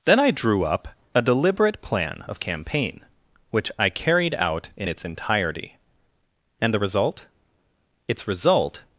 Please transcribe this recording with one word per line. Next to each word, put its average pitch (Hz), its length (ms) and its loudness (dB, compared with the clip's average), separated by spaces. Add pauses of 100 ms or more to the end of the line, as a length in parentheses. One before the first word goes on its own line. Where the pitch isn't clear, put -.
Then 196 140 6
I 277 120 4
drew 110 320 2
up 80 240 -2 (260)
a 123 80 4
deliberate 185 600 2
plan 80 460 -4
of - 120 -10
campaign, 90 600 -4 (500)
which 107 260 -2
I 101 120 2
carried 170 440 0
out 82 420 -2
in 95 140 -6
its 82 160 -6
entirety." 82 760 -4 (840)
"And 113 100 2
the 107 80 0
result?" 101 500 0 (840)
"Its - 180 -4
result 101 540 0 (180)